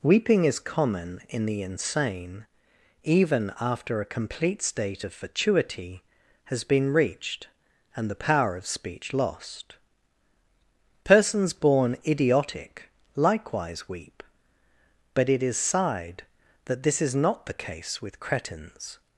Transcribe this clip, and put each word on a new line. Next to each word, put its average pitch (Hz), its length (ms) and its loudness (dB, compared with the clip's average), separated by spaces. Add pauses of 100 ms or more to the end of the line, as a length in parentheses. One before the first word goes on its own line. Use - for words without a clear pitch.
Weeping 196 420 6
is 139 140 2
common 92 680 -2
in 113 160 -4
the 107 160 -4
insane, 95 840 -6 (560)
even 151 560 2
after 120 420 -2
a 101 40 -4
complete 160 580 -4
state 101 420 -6
of 95 100 -10
fatuity - 920 -2 (400)
has 120 180 -4
been 139 300 2
reached - 560 0 (480)
and 110 120 -4
the 101 60 -4
power 131 400 2
of 92 100 -10
speech - 480 -8
lost. - 600 -6 (1300)
Persons 202 500 6
born 135 440 4 (100)
idiotic 139 840 0 (260)
likewise 139 720 -2
weep; 87 340 -14 (920)
but 127 140 4
it 131 140 4
is 127 140 -2
sighed 98 680 -2 (440)
that 127 180 -4
this 147 160 2
is 135 120 0
not 147 340 0
the - 60 -8
case - 480 -10
with - 200 -12
cretins. - 800 -8 (180)